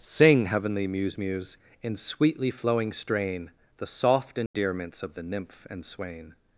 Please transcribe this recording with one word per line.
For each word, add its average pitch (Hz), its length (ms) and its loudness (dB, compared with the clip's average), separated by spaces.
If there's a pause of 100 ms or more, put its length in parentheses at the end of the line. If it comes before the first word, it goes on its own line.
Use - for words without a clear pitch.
Sing, 143 440 6
heavenly 101 400 -2
Muse 95 320 -2
Muse, 95 400 -4 (260)
in 110 140 -6
sweetly 151 540 0
flowing 113 420 0
strain, 95 580 -4 (280)
The - 80 -8
soft 131 520 2
endearments 95 640 -4
of 90 120 -10
the 85 80 -10
nymph 90 460 -8
and 87 160 -10
swain. 82 500 -12 (220)